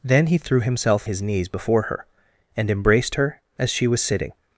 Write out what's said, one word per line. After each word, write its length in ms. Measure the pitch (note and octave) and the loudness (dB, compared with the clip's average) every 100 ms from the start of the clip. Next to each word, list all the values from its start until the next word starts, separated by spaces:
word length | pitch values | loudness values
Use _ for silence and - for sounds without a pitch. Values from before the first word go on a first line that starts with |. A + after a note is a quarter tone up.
Then 240 | C3 C3 D#3+ | 2 2 4
he 100 | E3+ | 0
threw 240 | - B2+ | 0 0
himself 460 | A2 B2 A#2 G#2 | 0 -2 0 0
his 180 | - F#2+ | 0 -6
knees 260 | G2+ G2 F2+ | -2 -2 -4
before 360 | F#2 - A2+ | -6 0 0
her, 220 | G#2 - - _ _ _ _ - | 0 -8 -10 _ _ _ _ -6
and 140 | G#2+ | -2
embraced 460 | G2+ G#2 A2 - - | 2 4 4 2 -2
her 260 | C#3+ - _ - | -4 -4 _ -6
as 120 | B2+ | -4
she 180 | - B2 | 0 0
was 140 | A#2 | 0
sitting. 300 | - G2 D2 - _ | -2 -4 -4 -12 _